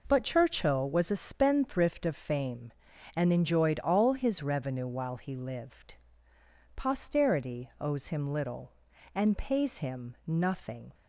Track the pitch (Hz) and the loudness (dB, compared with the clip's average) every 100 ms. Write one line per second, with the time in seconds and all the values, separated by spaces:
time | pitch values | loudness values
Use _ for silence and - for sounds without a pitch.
0 | - 269 - 339 339 - 156 135 139 165 | 4 2 4 4 4 2 0 0 0 0
1 | 175 202 - - 269 285 269 180 170 - | 0 -2 -4 2 4 4 0 2 2 2
2 | 170 147 - 147 135 120 120 _ _ - | -4 -4 -4 -2 -2 -8 -14 _ _ -20
3 | - - 175 175 160 165 160 156 - 185 | -10 0 4 4 4 4 4 2 2 4
4 | 240 262 254 190 143 143 135 131 127 123 | 4 2 0 0 -2 -2 -2 -4 -4 -4
5 | 127 123 - 131 127 127 117 - - - | -6 -6 -8 -8 -6 -8 -10 -18 -20 -20
6 | - - _ _ - - _ - 262 269 | -20 -20 _ _ -20 -20 _ -6 -4 -4
7 | - 294 285 156 123 120 123 - 147 143 | 0 2 4 2 -2 -8 -10 -6 -4 -4
8 | - 151 143 147 131 123 127 _ _ - | -4 -4 -2 -2 -4 -8 -12 _ _ -20
9 | - 196 214 202 - 277 285 - 135 127 | -10 0 0 0 0 0 0 -2 -6 -6
10 | 120 - - 165 185 185 - 117 117 - | -12 -12 -4 0 0 -2 -8 -12 -14 -20